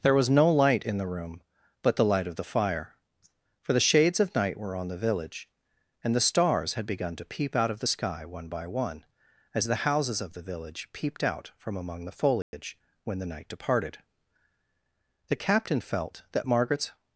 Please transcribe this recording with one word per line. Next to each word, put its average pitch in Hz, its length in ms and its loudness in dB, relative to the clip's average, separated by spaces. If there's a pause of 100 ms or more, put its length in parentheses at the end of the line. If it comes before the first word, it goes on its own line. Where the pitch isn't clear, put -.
There 139 140 6
was 131 140 4
no 147 220 8
light 139 320 4
in 104 140 -2
the 98 100 -2
room 85 340 -6 (400)
but 117 140 4
the 113 100 4
light 95 220 2
of 85 80 -8
the 87 140 -8
fire; 92 460 -2 (680)
for - 120 -2
the 123 120 4
shades 160 360 4
of 185 120 2
night 101 240 0
were 98 180 -6
on 90 120 -4
the 90 100 -6
village, 92 520 -2 (560)
and 117 100 2
the 120 120 2
stars 127 480 2
had 110 100 -4
begun 92 320 -4
to - 80 -12
peep - 280 -6
out 113 160 2
of 107 120 -6
the - 60 -4
sky 82 400 -4
one 85 220 -12
by 82 200 -6
one, 92 400 -6 (480)
as 104 100 0
the 117 220 -2
houses 143 340 0
of 90 120 -8
the 90 100 -12
village 82 500 -10
peeped - 300 -4
out 90 340 -4
from 104 180 -8
among 87 300 -6
the - 140 -12
foliage - 600 -2 (260)
when 98 120 -4
the 92 80 -4
night 80 240 -10
departed. 104 500 -2 (1300)
The 147 60 0
captain 185 460 0
felt - 520 -6
that - 120 -2
Margaret's 123 460 0 (240)